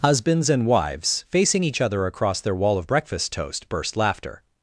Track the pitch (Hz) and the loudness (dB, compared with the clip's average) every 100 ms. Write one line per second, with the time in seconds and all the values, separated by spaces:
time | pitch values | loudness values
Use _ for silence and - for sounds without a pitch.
0 | 143 139 165 165 151 135 113 117 76 69 | 4 2 2 2 2 2 4 2 2 -4
1 | - - - 175 196 196 170 - 117 101 | -4 -4 -2 0 2 0 -2 -2 -2 0
2 | 92 - 101 92 110 92 101 98 80 143 | -2 0 -2 0 -4 0 2 0 0 -2
3 | - 87 - - 71 - - 82 - 110 | -2 -6 -6 -6 -6 -8 -6 -6 -4 0
4 | 107 92 - - _ _ | 0 -2 -10 -14 _ _